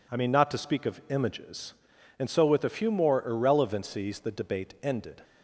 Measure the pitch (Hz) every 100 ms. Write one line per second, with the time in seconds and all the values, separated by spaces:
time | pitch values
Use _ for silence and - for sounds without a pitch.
0 | _ 123 123 139 143 127 - 143 120 -
1 | - 139 117 - - - - _ _ _
2 | - _ 131 - 156 147 127 - 220 202
3 | 160 131 123 113 127 147 120 101 95 107
4 | 98 101 113 101 104 98 95 - 143 120
5 | 85 - - _